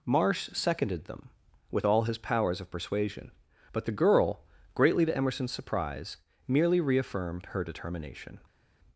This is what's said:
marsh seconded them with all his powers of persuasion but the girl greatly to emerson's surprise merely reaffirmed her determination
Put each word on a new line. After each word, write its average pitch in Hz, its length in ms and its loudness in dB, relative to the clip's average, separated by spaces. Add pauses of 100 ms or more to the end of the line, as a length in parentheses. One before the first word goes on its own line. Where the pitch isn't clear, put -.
marsh 175 480 2
seconded 95 520 -2
them - 240 -12 (400)
with 104 180 0
all 107 180 4
his 113 160 -2
powers 98 420 0
of 92 100 -10
persuasion - 640 -4 (400)
but - 140 -4
the 113 60 -2
girl 120 500 4 (320)
greatly 160 320 4
to 156 120 -2
emerson's 135 360 -2
surprise 76 680 -6 (300)
merely 170 320 4
reaffirmed 101 680 -2
her 92 160 -2
determination 82 760 -8 (560)